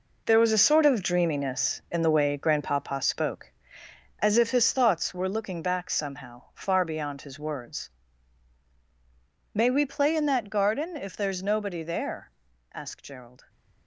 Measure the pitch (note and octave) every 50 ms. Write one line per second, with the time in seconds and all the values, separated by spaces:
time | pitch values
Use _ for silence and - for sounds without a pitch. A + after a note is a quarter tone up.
0 | _ _ _ _ _ - A3+ A3+ A3+ A3 A3 G#3+ - - D4+ D#4+ D4+ D4 C4 G#3
1 | F3+ - F3+ F3+ F3 E3 D3+ C#3+ C#3+ C3+ B2+ - - - - - _ _ - E3+
2 | E3 E3 D#3 D3+ D3 C#3+ D3 C#3+ - D#3+ D3+ D3 C#3+ - D3 C#3+ - - - C#3
3 | - - - - D#3+ C3+ G#2 _ - - _ _ _ _ - - - - - -
4 | _ - _ _ - G#3+ G#3 A#3 A#3 A3 - B3 A#3 - - C4 B3+ A3+ E3+ -
5 | - - - F3+ F#3 F#3+ G3+ A3 A3 - F3+ E3+ D#3+ F3+ F3+ F3+ F3 - - -
6 | D#3 C#3+ C#3 - C3 B2 A#2+ B2 - _ _ - - - F#3+ F#3 F3+ D#3+ D#3 D#3
7 | D3+ D3 C#3+ C#3 - C#3+ C3+ - D3 D#3 D3+ C3 A#2+ A#2 - - - - _ _
8 | _ _ _ _ _ _ _ _ _ _ _ _ _ _ _ _ _ _ _ _
9 | _ _ _ _ _ _ _ _ _ _ _ G#3 A#3 B3 B3+ C#4+ D4 C#4+ - -
10 | C#4+ D4+ E4 D#4+ D4+ D4 C#4 B3 G#3+ G#3 - G#3 G3 G3+ A3 B3+ D#4 F4+ F4+ C#4
11 | G3+ F#3+ - - G3+ G3 F#3+ F3+ F#3 G3 G#3+ G#3+ G3+ G3+ F3 E3 D#3+ D#3+ E3 F#3+
12 | C#4 B3+ D3+ G2 - _ _ _ _ _ _ _ _ _ - D#3+ D3 - - _
13 | - - C#3 B2+ B2 A#2+ B2+ B2+ - _ _ _ _ _ _ _ _